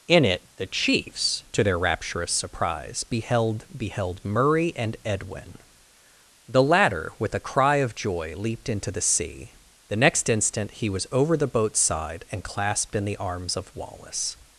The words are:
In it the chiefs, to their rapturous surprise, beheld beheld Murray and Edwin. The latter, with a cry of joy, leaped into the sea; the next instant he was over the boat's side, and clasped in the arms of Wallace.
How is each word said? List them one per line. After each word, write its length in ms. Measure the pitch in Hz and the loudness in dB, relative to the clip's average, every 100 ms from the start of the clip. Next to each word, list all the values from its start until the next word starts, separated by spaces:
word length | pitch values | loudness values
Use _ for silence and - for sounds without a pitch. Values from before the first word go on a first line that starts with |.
| - | 6
In 180 | 170 | 6
it 180 | 117 90 - - | 8 4 -4 -8
the 100 | - | -6
chiefs, 760 | - - 269 - - - - - | -2 2 0 0 -4 -4 -4 -4
to 120 | - | 2
their 140 | 101 87 | 2 4
rapturous 540 | 87 82 - 85 85 | 2 0 -2 -6 -2
surprise, 720 | - 87 - 92 78 62 - | -4 -4 -2 -2 -2 -8 -10
beheld 640 | - 120 - 120 113 110 - 127 | -4 -4 0 2 2 -2 -8 -8
beheld 460 | 104 - 90 90 | -6 -4 -4 -4
Murray 500 | 101 107 139 160 170 - | -2 2 4 4 0 -2
and 200 | 110 107 | -4 -4
Edwin. 520 | 110 98 98 92 - - - - _ _ - _ _ _ - | -4 -4 -6 -12 -14 -20 -20 -20 _ _ -20 _ _ _ 2
The 160 | 123 | 4
latter, 480 | 135 175 185 82 80 - | 6 6 4 2 -6 -2
with 160 | 110 101 | -2 -2
a 40 | |
cry 360 | - - 135 147 | -2 2 4 4
of 180 | 127 | 0
joy, 400 | - 107 87 80 80 | -2 -2 -2 -4 -6
leaped 340 | 113 113 - | -6 -4 -4
into 220 | 104 104 | -4 -4
the 100 | 92 | -2
sea; 500 | - - 82 69 - - - _ - | 0 0 -2 -8 -18 -20 -20 _ -6
the 80 | 104 | 4
next 320 | 147 - - | 4 4 0
instant 420 | 110 - - 101 | 0 0 -2 -6
he 160 | - 107 | -4 -4
was 180 | 95 - | -2 -2
over 240 | 131 151 156 | 0 2 2
the 120 | 143 | 2
boat's 320 | 117 107 - | 0 0 2
side, 440 | - 80 78 82 - | 0 0 -4 -10 -8
and 140 | 101 - | -8 -6
clasped 500 | - 101 101 - 110 | -4 -2 -2 -2 -2
in 80 | |
the 140 | 101 98 | -2 -4
arms 400 | 98 87 87 92 | -6 -6 -4 -6
of 180 | - - | -6 -12
Wallace. 640 | 76 - - - - - - | -12 -14 -10 -6 -6 -8 -20